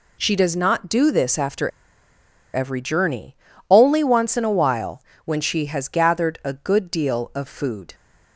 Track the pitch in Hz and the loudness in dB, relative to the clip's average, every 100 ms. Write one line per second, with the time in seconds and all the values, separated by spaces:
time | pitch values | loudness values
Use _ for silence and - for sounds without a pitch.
0 | _ _ - 196 185 175 180 226 - 226 | _ _ -4 0 0 0 0 0 -2 2
1 | 302 196 127 - 139 - 147 _ _ _ | 2 2 0 -2 -4 -4 -6 _ _ _
2 | _ _ _ _ _ - 135 131 127 160 | _ _ _ _ _ -6 -4 -6 -2 -2
3 | 185 120 131 _ _ - _ 202 277 302 | -2 -4 -10 _ _ -20 _ 8 8 4
4 | 294 233 226 240 220 196 143 117 95 87 | 2 2 2 -2 -2 2 2 0 -6 -10
5 | _ _ - 151 147 165 143 147 135 165 | _ _ -6 -4 -2 -4 -4 -6 -4 0
6 | 165 170 165 160 143 135 - 202 180 165 | 0 2 -2 -4 -10 -8 0 -2 0 -4
7 | 143 120 120 139 135 - 139 107 85 - | -2 -2 -4 -8 -10 -6 -6 -6 -12 -20
8 | _ _ _ | _ _ _